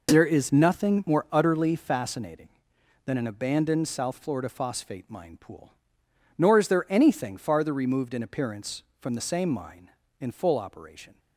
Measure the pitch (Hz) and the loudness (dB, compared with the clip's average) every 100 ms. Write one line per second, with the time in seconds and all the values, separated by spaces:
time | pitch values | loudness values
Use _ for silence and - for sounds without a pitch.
0 | - 156 160 160 - 143 165 185 202 202 | 6 4 6 2 4 4 4 2 0 0
1 | 185 151 - 156 165 160 160 165 - 127 | 0 -2 2 2 2 2 0 -2 -2 -4
2 | 120 131 92 80 - _ _ _ _ _ | -4 -8 -10 -14 -20 _ _ _ _ _
3 | - 131 117 101 127 151 156 160 156 - | -6 -4 -4 -4 -2 0 2 0 -2 -4
4 | 127 - - 135 127 - 127 - - 98 | -6 -6 -6 -6 -6 -6 -6 -6 -10 -14
5 | - 104 85 82 - 98 - _ _ _ | -14 -16 -16 -20 -18 -20 -20 _ _ _
6 | _ _ _ - 175 220 196 180 - 196 | _ _ _ 2 6 6 4 0 2 4
7 | 302 - 107 95 - 151 156 139 127 131 | 4 4 -8 -8 0 0 0 -2 0 -2
8 | 123 123 113 - 131 104 - - _ _ | -2 -6 -8 -6 -6 -6 -12 -14 _ _
9 | - 117 - 175 180 113 82 87 90 _ | -6 -6 -4 -2 -2 -4 -8 -20 -20 _
10 | _ _ 131 - 180 135 98 87 80 78 | _ _ -10 -2 0 0 -4 -14 -20 -20
11 | - 101 _ | -20 _ _